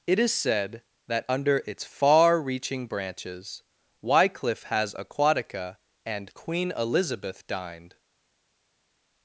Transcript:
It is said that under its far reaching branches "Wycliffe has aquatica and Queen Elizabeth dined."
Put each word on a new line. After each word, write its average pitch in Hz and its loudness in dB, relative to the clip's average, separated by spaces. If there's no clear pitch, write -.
It 185 4
is 233 2
said 107 -2
that 117 -2
under 139 2
its 104 -8
far 160 4
reaching 131 -4
branches 92 -8
"Wycliffe 139 2
has 107 -2
aquatica 107 -2
and 104 -8
Queen 175 -4
Elizabeth 117 -2
dined." 87 -8